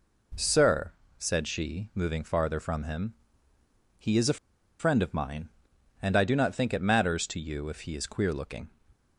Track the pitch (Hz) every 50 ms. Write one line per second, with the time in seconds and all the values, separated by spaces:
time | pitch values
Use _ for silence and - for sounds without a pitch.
0 | _ _ _ _ _ _ - - - - - 156 147 120 82 69 - - _ _
1 | _ _ _ _ - - 87 82 76 - - - 80 73 76 90 107 - _ 98
2 | 87 82 80 80 76 - - 85 80 78 80 78 - - 82 78 73 78 78 80
3 | 95 113 113 _ _ _ _ _ _ _ _ _ _ _ _ _ _ _ _ _
4 | - - 107 113 117 139 143 - _ _ _ _ _ _ _ _ - 165 151 113
5 | 92 78 - 82 71 65 73 76 78 - _ _ _ _ _ _ _ _ _ _
6 | - 98 92 101 101 95 131 143 131 92 - - 127 113 - 78 90 101 110 113
7 | 101 90 85 82 - - - 87 78 76 76 71 73 78 76 - - - 80 71
8 | - - - - 104 90 78 69 69 _ 67 60 65 - _ _ _ _ - _
9 | _ _ _